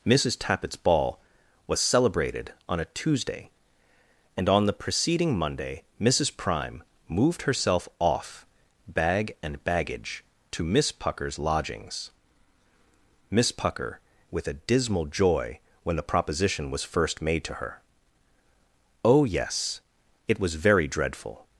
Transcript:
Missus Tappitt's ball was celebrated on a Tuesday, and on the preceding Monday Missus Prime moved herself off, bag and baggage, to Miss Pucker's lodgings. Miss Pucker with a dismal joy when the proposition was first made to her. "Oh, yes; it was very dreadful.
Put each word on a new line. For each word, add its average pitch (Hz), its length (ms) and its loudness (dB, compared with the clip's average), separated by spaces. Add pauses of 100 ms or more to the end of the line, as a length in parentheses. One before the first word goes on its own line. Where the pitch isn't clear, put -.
Missus 120 320 4
Tappitt's - 400 -4
ball 76 460 2 (460)
was 82 120 0
celebrated 82 720 0 (140)
on 87 120 -2
a 80 60 -4
Tuesday, - 640 -4 (840)
and 95 140 2
on 101 160 6
the 101 80 2
preceding 165 640 0
Monday 71 460 -4 (160)
Missus 131 320 2
Prime 67 500 -4 (260)
moved 120 360 0
herself 98 440 0 (120)
off, - 440 -2 (440)
bag 90 560 0
and 73 200 -8
baggage, 76 600 -4 (280)
to - 120 -4
Miss 98 280 2
Pucker's - 460 -6
lodgings. 73 720 -4 (1200)
Miss 110 220 2
Pucker - 480 -4 (300)
with 82 180 -4
a 73 100 -6
dismal 110 480 0
joy 73 540 2 (240)
when 87 120 0
the 76 80 -2
proposition 82 680 -2
was 67 140 -4
first - 380 -2
made 80 240 0
to - 100 -8
her. - 260 -10 (1200)
"Oh, 143 180 8
yes; - 560 -4 (480)
it 110 120 2
was 87 160 0
very 85 320 6
dreadful. - 600 -6 (120)